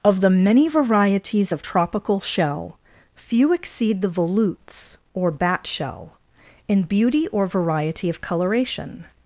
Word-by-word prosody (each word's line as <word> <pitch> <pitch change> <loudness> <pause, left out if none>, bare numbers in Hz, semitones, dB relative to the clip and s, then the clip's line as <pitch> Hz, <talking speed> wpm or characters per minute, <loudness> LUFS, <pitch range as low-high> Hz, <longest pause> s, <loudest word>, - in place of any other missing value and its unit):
Of 200 -2 +4
the 195 -1 +5
many 205 +11 +5
varieties 205 - +2
of 165 -4 -4
tropical 195 +3 -1
shell, 150 -7 -1 0.4
few 255 +7 +1
exceed 220 - -2
the 205 - +1
Volutes, 180 +2 -3 0.2
or 180 -2 0
bat 180 +4 -1
shell, - - -6 0.5
in 200 -2 +3
beauty 240 - +1
or 200 -2 -1
variety 165 -2 -2
of 170 -1 -4
coloration. 195 +9 -3
195 Hz, 130 wpm, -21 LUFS, 180-220 Hz, 0.5 s, the